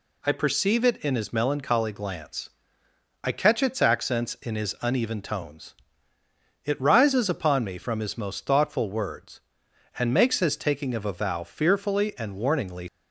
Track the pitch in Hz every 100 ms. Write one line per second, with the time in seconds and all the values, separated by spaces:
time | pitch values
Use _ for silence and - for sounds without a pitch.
0 | _ _ - 143 143 - 196 226 247 202
1 | 147 127 104 113 123 147 - 117 110 107
2 | 101 87 76 - - _ _ _ _ _
3 | _ _ 135 - 196 226 269 - 123 117
4 | - 120 120 - 123 110 104 - 120 131
5 | 110 110 - 104 80 78 - _ _ _
6 | _ _ _ _ _ _ - 147 135 196
7 | 285 262 208 151 156 139 104 90 - 110
8 | 107 - 101 - - 143 147 - 107 107
9 | 95 76 - - _ _ _ _ _ -
10 | 120 139 254 - 170 - - 143 135 117
11 | 101 90 101 87 87 - 156 196 202 196
12 | 208 - 107 98 123 156 95 90 90 _
13 | _